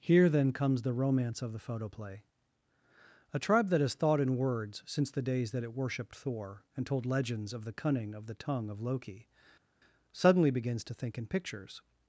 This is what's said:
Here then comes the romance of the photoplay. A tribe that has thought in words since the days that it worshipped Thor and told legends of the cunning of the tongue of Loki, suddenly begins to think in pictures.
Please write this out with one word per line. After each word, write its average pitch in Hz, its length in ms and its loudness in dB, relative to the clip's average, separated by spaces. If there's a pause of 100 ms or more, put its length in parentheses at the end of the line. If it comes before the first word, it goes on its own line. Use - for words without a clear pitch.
Here 175 260 8
then 143 220 4
comes 135 300 2
the 123 120 -2
romance 127 500 0
of 117 100 -6
the 113 60 -8
photoplay. 107 640 -8 (1080)
A 143 60 -2
tribe 214 300 2
that 165 120 4
has 135 120 2
thought 151 260 2
in 131 160 2
words 120 480 -2
since - 280 -2
the 143 100 -2
days 123 300 -2
that 123 120 -4
it 117 120 -10
worshipped 127 400 -6
Thor 104 480 -8 (120)
and 131 120 -6
told 131 180 -2
legends 120 480 -2
of 113 120 -10
the 113 60 -8
cunning 113 440 -2
of 107 100 -12
the 110 80 -10
tongue 113 380 -4
of 104 100 -8
Loki, 120 460 -6 (840)
suddenly 180 360 6
begins 120 360 -2
to 120 100 -10
think 120 240 -6
in 113 80 -6
pictures. - 560 -8 (260)